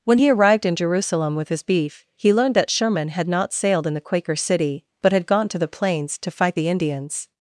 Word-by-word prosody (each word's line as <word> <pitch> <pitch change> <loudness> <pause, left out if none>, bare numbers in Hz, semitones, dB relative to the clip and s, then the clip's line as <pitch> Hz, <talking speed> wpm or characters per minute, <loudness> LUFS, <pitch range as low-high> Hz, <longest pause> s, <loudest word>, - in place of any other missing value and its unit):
When 235 +1 +5
he 280 +3 +5
arrived 210 -3 +5
in 175 -2 +1
Jerusalem 170 -3 -1
with 155 +1 -5
his 165 -2 -3
beef, 160 -4 -2
he 205 -1 +3
learned 250 +3 +2
that - - +3
Sherman 195 -10 0
had 170 +1 -4
not 180 +2 -1
sailed 190 -5 +1
in 155 - -2
the 150 - -6
Quaker 170 -3 -3
City, 155 -4 -1 0.2
but 190 - +4
had 190 -3 +1
gone 210 +1 +2
to 185 - -6
the 165 -2 -1
Plains 160 -5 -3
to 180 - -6
fight 180 +1 -1
the 165 0 -2
Indians. 150 -5 -3
175 Hz, 230 wpm, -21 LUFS, 155-200 Hz, 0.2 s, When